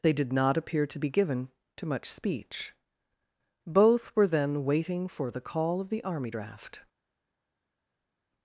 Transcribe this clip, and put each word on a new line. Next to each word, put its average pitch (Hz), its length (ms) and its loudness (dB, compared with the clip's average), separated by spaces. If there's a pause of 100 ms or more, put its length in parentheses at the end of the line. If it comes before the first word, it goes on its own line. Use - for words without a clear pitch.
They 160 100 4
did 135 200 0
not 135 240 4
appear 147 300 0
to 147 120 -10
be 143 100 -2
given, 135 400 0 (280)
to - 80 -10
much 143 240 -4
speech. - 640 -6 (920)
Both 214 480 6
were 208 120 6
then 147 380 0
waiting 170 420 0
for 135 220 -6
the 120 120 -8
call 165 380 -2
of 190 100 -8
the 220 140 -4
army 143 280 -4
draft. 107 540 -12 (1600)